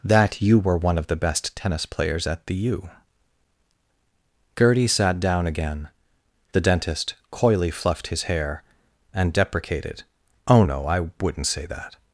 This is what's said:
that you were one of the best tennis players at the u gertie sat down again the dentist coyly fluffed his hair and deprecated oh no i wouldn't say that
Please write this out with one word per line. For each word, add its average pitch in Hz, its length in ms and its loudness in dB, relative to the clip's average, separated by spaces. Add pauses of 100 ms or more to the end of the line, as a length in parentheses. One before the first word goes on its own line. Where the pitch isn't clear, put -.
that 107 380 4
you 107 180 6
were 92 180 2
one 85 200 2
of 80 100 -4
the 85 80 0
best 80 400 -4
tennis 82 300 -4
players 78 400 -4
at 80 220 -6
the 98 80 -4
u 95 340 -4 (1700)
gertie 120 300 4
sat 92 320 0
down 90 280 0
again 76 420 -4 (640)
the 92 80 2
dentist 87 540 0 (160)
coyly 95 400 2
fluffed - 360 -2
his - 160 -6
hair 78 400 -4 (500)
and 90 200 0
deprecated - 680 -2 (440)
oh 120 160 8
no 69 240 0
i 82 240 -2 (100)
wouldn't 80 260 -2
say 73 200 -6
that - 300 -14 (180)